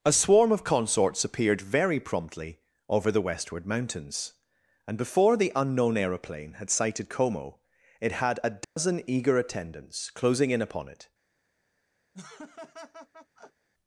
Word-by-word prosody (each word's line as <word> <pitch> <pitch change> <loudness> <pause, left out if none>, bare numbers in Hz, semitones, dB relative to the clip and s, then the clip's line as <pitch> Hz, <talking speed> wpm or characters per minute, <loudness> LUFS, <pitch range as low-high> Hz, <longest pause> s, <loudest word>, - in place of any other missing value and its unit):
A 150 - +4
swarm 210 +9 +7
of 215 - +2
consorts 110 -4 +2
appeared 105 -5 0
very 140 - +1
promptly 80 -5 -7 0.3
over 105 +1 +2
the 110 - +2
westward 85 -1 -6
mountains, 105 -10 -5 0.5
and 110 +3 -6
before 185 - +4
the 195 -4 +2
unknown 130 -4 +1
aeroplane 90 -6 -4
had 95 +1 -8
sighted 110 -2 0
Como, 85 - -3 0.4
it 115 0 -1
had 125 -1 -1
a 115 - 0
dozen 160 - -3
eager 130 +1 +1
attendants 100 -9 -5
closing 125 +2 +1
in 120 -2 +1
upon 110 - -6
it. - - -21
115 Hz, 125 wpm, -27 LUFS, 95-130 Hz, 0.5 s, swarm